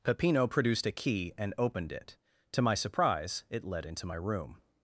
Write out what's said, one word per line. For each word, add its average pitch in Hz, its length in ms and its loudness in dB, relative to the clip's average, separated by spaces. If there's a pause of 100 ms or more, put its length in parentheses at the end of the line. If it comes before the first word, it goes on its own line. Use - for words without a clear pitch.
Peppino 135 440 4
produced 117 400 2
a 107 40 0
key 95 460 -2
and 101 220 -4
opened 95 320 -2
it; - 260 -12 (340)
to - 100 2
my 117 120 6
surprise 98 760 0
it 113 120 -4
led 87 220 -4
into 82 220 -8
my 85 80 -6
room. 85 480 -4 (220)